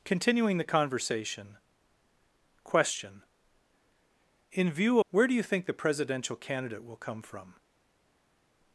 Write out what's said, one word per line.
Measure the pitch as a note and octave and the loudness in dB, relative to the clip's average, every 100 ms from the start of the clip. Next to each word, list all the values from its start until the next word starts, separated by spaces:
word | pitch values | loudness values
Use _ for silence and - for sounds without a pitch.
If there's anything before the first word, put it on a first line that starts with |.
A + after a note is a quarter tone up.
Continuing | - F3+ A#3+ A#3+ A3+ F3+ | 0 2 2 4 2 2
the | |
conversation, | D3+ D#3+ D3 B2 - A#2 G#2+ - G2+ G#2+ _ _ _ _ _ _ _ _ _ _ | 2 2 2 -2 -2 -4 -4 -10 -14 -20 _ _ _ _ _ _ _ _ _ _
Question. | - E3+ D3 - G2+ G2+ _ _ _ _ _ _ _ _ _ _ _ _ _ | 2 2 4 -2 -10 -18 _ _ _ _ _ _ _ _ _ _ _ _ _
In | F#3 F3+ | 0 0
view | D3 A3 A#3+ - | 2 4 4 4
where | F3+ B3+ | 2 4
do | |
you | B3 | 2
think | - F#3+ F3+ | 0 -2 -2
the | |
presidential | - D#3+ D3 C3+ C3 B2+ A#2+ | -2 0 0 -2 -4 -6 -10
candidate | - C3+ B2+ G#2+ | -6 -4 -4 -10
will | A#2 A2+ | -12 -12
come | - A2+ | -10 -10
from? | A2 G2+ F#2 F2+ _ _ _ _ _ _ _ _ _ _ _ | -12 -16 -16 -20 _ _ _ _ _ _ _ _ _ _ _